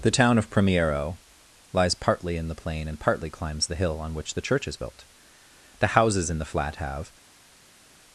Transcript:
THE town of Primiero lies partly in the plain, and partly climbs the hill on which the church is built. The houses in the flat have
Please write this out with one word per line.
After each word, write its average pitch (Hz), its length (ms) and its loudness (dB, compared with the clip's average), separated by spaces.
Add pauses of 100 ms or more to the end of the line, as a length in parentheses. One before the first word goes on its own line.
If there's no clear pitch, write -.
THE 117 100 4
town 120 280 6
of 107 100 -2
Primiero 85 680 2 (540)
lies 90 200 2
partly 87 420 -2
in 82 120 -4
the 80 80 -6
plain, 78 320 -6
and 78 120 -8
partly 101 300 -2
climbs 78 380 -6
the 85 80 -6
hill 80 260 -2
on 80 140 -8
which 76 200 -8
the - 80 -4
church - 240 -2
is - 120 -8
built. - 300 -12 (760)
The - 140 2
houses 98 360 4
in 80 80 -2
the 78 80 -4
flat 73 300 -4
have 71 360 -8 (1040)